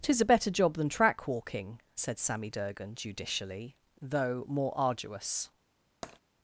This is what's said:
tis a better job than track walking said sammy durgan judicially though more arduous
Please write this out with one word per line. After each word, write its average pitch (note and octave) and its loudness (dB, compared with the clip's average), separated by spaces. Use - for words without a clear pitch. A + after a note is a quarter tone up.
tis C4 4
a A3 6
better A3+ 6
job F3 4
than D#3 2
track - 2
walking A2+ -6
said - -4
sammy G#2+ -2
durgan G2+ -6
judicially G#2 -8
though B2+ -2
more C#3 0
arduous A#2+ -2